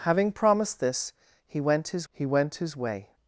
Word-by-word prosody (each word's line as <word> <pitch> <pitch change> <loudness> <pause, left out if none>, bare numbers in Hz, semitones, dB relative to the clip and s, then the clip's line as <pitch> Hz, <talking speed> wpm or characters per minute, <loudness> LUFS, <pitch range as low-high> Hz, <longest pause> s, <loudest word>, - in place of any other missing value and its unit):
Having 195 +5 +3
promised 210 0 +3
this, 125 0 -1 0.3
he 150 - -5
went 150 +2 +2
his 175 -4 -5
he 140 - -5
went 140 +2 +2
his 160 -5 -6
way. 110 -5 -5
150 Hz, 185 wpm, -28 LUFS, 140-180 Hz, 0.3 s, Having